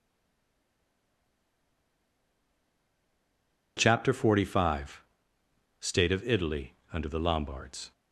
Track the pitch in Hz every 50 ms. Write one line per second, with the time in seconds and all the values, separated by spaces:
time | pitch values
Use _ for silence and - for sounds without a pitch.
0 | _ _ _ _ _ _ _ _ _ _ _ _ _ _ _ _ _ _ _ _
1 | _ _ _ _ _ _ _ _ _ _ _ _ _ _ _ _ _ _ _ _
2 | _ _ _ _ _ _ _ _ _ _ _ _ _ _ _ _ _ _ _ _
3 | _ _ _ _ _ _ _ _ _ _ _ _ _ _ _ - - 110 113 117
4 | - 135 127 - - 110 107 101 95 - - 98 90 82 76 71 69 - - -
5 | _ _ _ _ _ _ _ _ _ _ _ _ _ _ _ _ - - - 101
6 | 90 85 95 95 107 123 120 95 87 78 78 71 65 - _ _ _ _ - 82
7 | 76 78 78 80 80 85 82 78 76 73 69 - - - - - - - _ _
8 | _ _